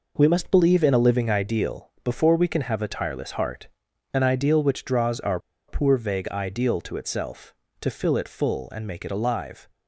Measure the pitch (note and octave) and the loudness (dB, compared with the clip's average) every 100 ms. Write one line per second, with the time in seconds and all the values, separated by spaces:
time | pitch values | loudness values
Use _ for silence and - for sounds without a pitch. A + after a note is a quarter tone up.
0 | _ - D3+ F3 - F#3 E3+ F3+ D3+ B2+ | _ 2 4 4 2 4 6 4 4 6
1 | B2 A#2+ A#2 G#2 G2+ A2+ D#2+ A1+ - _ | 4 4 0 0 0 0 -2 -4 -16 _
2 | - - D#3+ E3 F3 D#3+ B2+ G#2+ G#2+ - | -6 2 4 4 2 0 -2 -4 -4 -4
3 | E2+ C2 C2+ - D2 B1+ - _ _ _ | -6 -6 -8 -4 -4 -6 -18 _ _ _
4 | _ C3+ C3 B2+ C#3 D#3 C#3+ - - B2 | _ -2 0 0 2 2 2 -2 -2 0
5 | A#2+ A#2+ - F2+ _ _ _ - C#3 C3 | 0 -2 -4 -4 _ _ _ 0 2 2
6 | A2 F#2+ F#2 G2+ F#2+ G2+ B2+ F#2 - E2 | 0 -4 -4 -6 -6 -2 0 -2 -4 -8
7 | - A2 C#2 - - _ _ _ C3+ - | -6 -6 -6 -10 -20 _ _ _ -6 -2
8 | F3 A#2+ - - C#3 D2+ B1+ G#2 G#2+ F2 | -2 -2 -4 -4 -2 -2 -6 -8 -8 -8
9 | - G2 A#2+ A2 C#2 - - _ | -6 -4 -2 -2 -6 -16 -20 _